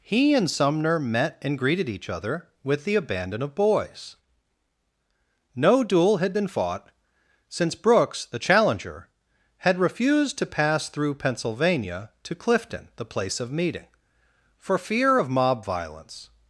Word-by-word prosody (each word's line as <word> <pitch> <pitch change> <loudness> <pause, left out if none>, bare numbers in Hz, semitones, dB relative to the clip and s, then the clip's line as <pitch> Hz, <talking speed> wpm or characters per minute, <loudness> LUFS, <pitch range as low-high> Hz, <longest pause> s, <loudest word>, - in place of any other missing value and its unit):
He 270 +9 +3
and 245 - +3
Sumner 155 +4 +1
met 130 +3 -1
and 140 0 -3
greeted 165 +9 0
each 95 -5 -8
other - - -6
with 145 +1 -2
the 205 - 0
abandon 105 - -3
of 140 0 -6
boys. 205 +3 -1 1.4
'No 260 +1 +5
duel 195 -1 +4
had 190 +1 -1
been 205 -1 -1
fought, 90 - -5 0.6
since 170 -2 -1
Brooks, 230 +2 +3
the - - -9
challenger, - - +2 0.5
had 185 0 +2
refused 265 - +1
to 185 - -1
pass 155 -1 0
through 145 -2 -3
Pennsylvania 115 - -2
to 170 - -8
Clifton, 230 +3 -2
the 120 - -10
place 100 -1 -4
of 125 +1 -7
meeting, 165 +1 -3 0.7
for 190 -1 -1
fear 260 +6 +2
of 135 - +1
mob 130 -3 +1
violence. 80 -7 -9
155 Hz, 140 wpm, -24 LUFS, 125-200 Hz, 1.4 s, No